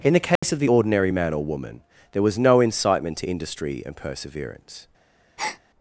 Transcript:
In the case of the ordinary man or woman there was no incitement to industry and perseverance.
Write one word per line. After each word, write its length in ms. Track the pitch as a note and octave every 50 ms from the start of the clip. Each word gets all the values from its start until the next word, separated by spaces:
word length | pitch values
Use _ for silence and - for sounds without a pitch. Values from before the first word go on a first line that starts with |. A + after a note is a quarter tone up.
| -
In 100 | C#3+ E3
the 60 | F3+
case 320 | - - F3 - - -
of 60 | E3+
the 120 | C#3+ C#3+
ordinary 440 | B2+ A#2+ A#2+ G#2+ G#2+ G#2+ G2+ F#2+ F#2+
man 240 | F#2 F2+ F2 E2 D#2
or 100 | D2+ D2+
woman 380 | D2+ D2+ C#2 B1+ A1+ A1 A#1+ _ _ _ _ _ _
there 100 | - G2
was 160 | G2+ G#2+ G2+
no 240 | A2+ B2+ C3 B2+ B2
incitement 560 | A#2+ A2+ G#2+ - - G#2 F#2+ D2+ C#2+ E2+ D#2
to 100 | - -
industry 560 | F#2 F2+ E2 D#2 - - - E2 D2 C#2 A#1+ -
and 100 | C2+ D#2
perseverance. 920 | - - D2+ C2+ - - C#2+ D2 D2+ C2+ A1+ G1+ - _ - - - - _ _ _ _ _ _ _ _ _ _ - - G#5+ - _ _ _ _ _